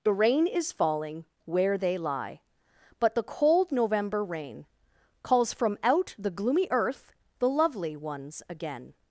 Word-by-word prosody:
The 210 - +4
rain 240 - +4
is 345 -3 -2
falling 155 +1 -2 0.2
where 185 +4 +1
they 185 -1 0
lie; 145 -6 -5 0.6
but 225 -2 +3
the 235 - 0
cold 330 - +3
November 210 -4 +1
rain 160 -6 -9 0.6
Calls 245 -2 +3
from 215 -4 -1
out 295 +10 +3
the 205 -1 -3
gloomy 255 - +1
earth - - -1 0.2
the 250 - +2
lovely 260 - 0
ones 145 -1 -9
again. 155 - -9
205 Hz, 145 wpm, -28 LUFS, 160-250 Hz, 0.6 s, The